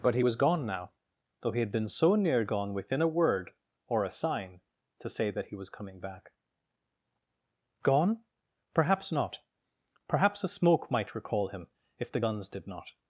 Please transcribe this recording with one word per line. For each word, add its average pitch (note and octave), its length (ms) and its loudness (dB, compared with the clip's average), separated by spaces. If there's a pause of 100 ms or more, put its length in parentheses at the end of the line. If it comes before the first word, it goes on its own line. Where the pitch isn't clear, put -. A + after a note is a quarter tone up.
But A#2+ 140 2
he B2 80 2
was A#2+ 140 4
gone D3+ 300 2
now F#2 260 -6 (500)
though A#2 100 -2
he A#2 100 -2
had G#2+ 100 0
been A2 180 -2
so F3 260 4
near D3+ 300 2
gone G2+ 280 -2
within G2 280 -2
a E3 60 2
word, C#3+ 460 0 (340)
or A2 180 0
a F#2+ 60 -4
sign, G2+ 500 -6 (380)
to A#2 100 -8
say G#2+ 220 -2
that G2 160 -6
he - 80 -10
was F#2+ 140 -10
coming F#2+ 300 -14
back. F#2+ 340 -12 (1500)
Gone? E3+ 380 4 (520)
Perhaps E3 400 2
not. B2+ 260 -2 (680)
Perhaps E3+ 360 2
a F#3+ 60 -2
smoke - 420 4
might A2+ 240 0
recall G#2 340 -2
him, F2+ 200 -10 (300)
if - 120 -6
the B2 100 -2
guns G#2+ 300 -2
did G2 180 -10
not. F2+ 260 -10 (180)